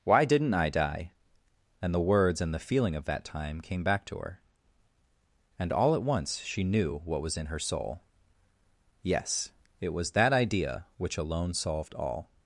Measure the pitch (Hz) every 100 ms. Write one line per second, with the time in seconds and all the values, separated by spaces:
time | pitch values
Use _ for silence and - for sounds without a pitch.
0 | - 113 147 147 147 92 78 80 73 76
1 | 87 _ _ _ _ _ _ _ 90 87
2 | 87 101 92 85 85 80 - 131 110 76
3 | 76 73 - 80 76 80 - 90 87 101
4 | - - - 92 _ _ _ _ _ _
5 | _ _ _ _ _ - 87 85 131 156
6 | 123 123 71 - - - 95 107 80 71
7 | 85 76 80 82 78 80 - 87 - 67
8 | _ _ _ _ _ _ _ _ _ _
9 | 92 90 - - - _ _ _ 90 82
10 | 87 101 120 135 117 101 71 57 - -
11 | 90 - 80 82 87 87 - 78 78 -
12 | 71 62 - _